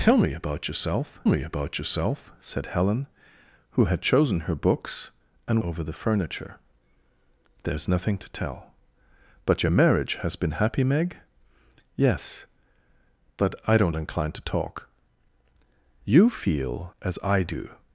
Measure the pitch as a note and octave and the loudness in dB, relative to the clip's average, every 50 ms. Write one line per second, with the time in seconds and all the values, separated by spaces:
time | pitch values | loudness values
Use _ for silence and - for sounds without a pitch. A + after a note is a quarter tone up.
0 | - G#3+ C4 B3+ G#2+ D#2 C#2+ D#2+ - D2+ D2 D2+ - - D#2+ - - E2 E2+ A2+ | 4 6 4 6 4 2 0 -4 -6 -6 -6 -4 -6 -4 -2 -2 0 0 0 -2
1 | D3+ - - - - A3 - C#2+ C2+ D#2+ - D2 D2 D2 - - D2+ - - D#2+ | -4 -6 -12 -2 2 2 2 2 0 -4 -4 -6 -6 -4 -6 -6 -4 -4 -2 0
2 | D#2+ G#2+ - - - - - _ - - - - - - - F#2 F#2 G2 G#2 B2 | 0 -2 -2 -4 -10 -20 -20 _ -14 -8 -6 -6 -6 -2 -2 0 2 2 0 -2
3 | C#3 _ _ _ _ _ _ _ _ _ _ _ _ _ _ - A2+ E2 F#2 E2+ | -4 _ _ _ _ _ _ _ _ _ _ _ _ _ _ 2 2 2 2 -2
4 | - - - C3+ D#3 C3 G2+ E2 - - E2+ D2+ - F2+ B2 - - - - - | 0 2 4 4 4 2 0 -2 -2 -2 -4 2 2 2 2 2 -2 -10 -10 -10
5 | - - _ _ _ _ _ _ _ - A2+ A2+ G2 F2 D#2+ E2+ D#2 D#2+ E2+ - | -12 -14 _ _ _ _ _ _ _ -2 0 0 0 -2 -4 -4 -6 -6 -8 -4
6 | - A2+ A2 G#2 F2 - - - - - - - _ _ _ _ _ _ _ _ | -2 0 0 0 0 -2 -6 -10 -12 -14 -16 -20 _ _ _ _ _ _ _ _
7 | _ _ _ _ _ _ _ _ _ _ _ - - - D#2 D#2 - - F2+ F2 | _ _ _ _ _ _ _ _ _ _ _ -8 -6 -4 -4 -2 0 0 0 0
8 | - A2 G2+ - - - - - - C#2+ B1+ - - _ _ _ _ _ _ _ | 0 -2 -4 -4 -6 -12 -8 -8 -6 -6 -8 -10 -16 _ _ _ _ _ _ _
9 | _ _ _ _ _ _ _ _ _ - F#2 - - D#2+ E2+ G#2+ D#3+ C#3 A2+ D#2 | _ _ _ _ _ _ _ _ _ 2 2 4 4 2 4 4 4 4 4 2
10 | C#2 - - - - E2+ - - F2 D#2+ D2+ - G#2 A2+ - - C3 C3 C#3 D3+ | 0 -2 -6 -6 -4 -6 -4 -2 -4 -4 0 0 -2 0 0 0 0 0 0 0
11 | E3+ F3+ - - _ _ _ _ _ _ _ _ _ _ _ _ _ _ _ - | -2 -4 -6 -12 _ _ _ _ _ _ _ _ _ _ _ _ _ _ _ 2
12 | C3+ C3 F#2+ D#2 - - - - - _ _ _ _ _ _ _ _ _ _ _ | 2 2 2 0 -4 -10 -10 -12 -16 _ _ _ _ _ _ _ _ _ _ _
13 | _ _ _ _ _ _ _ - G2+ F#2 - - _ - A2 A2 G#2 E2+ D#2 D#2+ | _ _ _ _ _ _ _ 0 0 0 0 -4 _ 2 4 4 4 2 0 -2
14 | D#2+ - - E2 D#2 D#2 - - - - - E2+ D#2+ E2 _ - - _ _ _ | -6 -4 -4 -2 -2 -2 -6 -8 -8 -4 -2 -2 -4 -4 _ -14 -16 _ _ _
15 | _ _ _ _ _ _ _ _ _ _ _ _ _ _ _ _ _ _ _ _ | _ _ _ _ _ _ _ _ _ _ _ _ _ _ _ _ _ _ _ _
16 | _ G2 G#2 D#3 G#3+ A#3+ - - - G2 D#2+ C#2+ C2 B1+ B1 D#2 F2 F2 _ _ | _ 6 6 8 8 6 2 0 -2 0 0 0 -2 -4 -6 -6 -8 -12 _ _
17 | - F#2+ F2 - - G2 G2+ G2 F#2 D#2+ E2 C2+ G1+ - - _ _ _ | -4 -4 -4 -2 -2 0 2 2 0 -2 -4 -8 -8 -12 -16 _ _ _